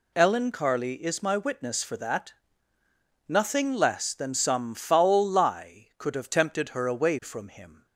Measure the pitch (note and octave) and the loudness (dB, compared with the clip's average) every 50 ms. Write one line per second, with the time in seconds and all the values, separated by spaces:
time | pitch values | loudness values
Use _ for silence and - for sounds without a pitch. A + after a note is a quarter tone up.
0 | _ _ _ E3+ E3+ F#3+ A3 A#3+ B3 B3 - - D#3 C3+ B2+ B2 B2 B2+ C3 - | _ _ _ 4 4 4 4 0 -2 -4 -4 -2 0 0 0 0 -2 -4 -6 -4
1 | - E3 E3 - - G3 G3 G#3 G3 C#4 C#4 - C3 B2 A2+ - - - B2+ - | -6 -6 -6 -4 -2 -2 -2 -2 -2 -4 -6 -6 -8 -6 -6 -6 -6 -6 -8 -8
2 | A2+ A2+ C3+ F#3 - - - _ _ _ _ _ _ _ _ _ _ _ _ _ | -4 -4 -4 -4 -4 -8 -20 _ _ _ _ _ _ _ _ _ _ _ _ _
3 | _ _ _ _ _ - D3+ G3+ G#3+ - - C#4 C#4 C#4 C4 A3+ D#3 B2 G2+ - | _ _ _ _ _ 0 0 0 0 2 -2 -2 0 0 2 2 2 2 2 0
4 | - - - _ C#3 C3+ C3 - - C#3+ C3 B2 A#2+ A#2 A2 - - - E3 D#3+ | -8 -8 -6 _ -8 -6 -4 -2 0 0 0 -2 -2 -8 -10 -12 0 4 4 6
5 | F3 F#3+ G3 G3+ G3+ G3 F#3 F#3 F3 B2+ F#2 E2+ E2+ F2 E2+ G2+ A2 _ _ _ | 6 6 6 4 2 4 2 2 2 2 0 -4 -14 -16 -20 -20 -20 _ _ _
6 | - D3 C#3 C3+ A#2+ - - E3 D#3+ D3+ - D#3 C#3+ - - B2+ B2 B2 B2 A#2+ | -8 -6 -6 -6 -8 0 2 2 2 2 0 -6 -6 -4 -4 -4 -2 -2 0 2
7 | D3 E3 D#3+ B2+ - - - A#2 G2+ F#2+ - - F#2 E2 D#2 D#2 _ _ _ | 2 0 0 0 -4 -8 -12 -12 -12 -12 -16 -20 -20 -20 -20 _ _ _ _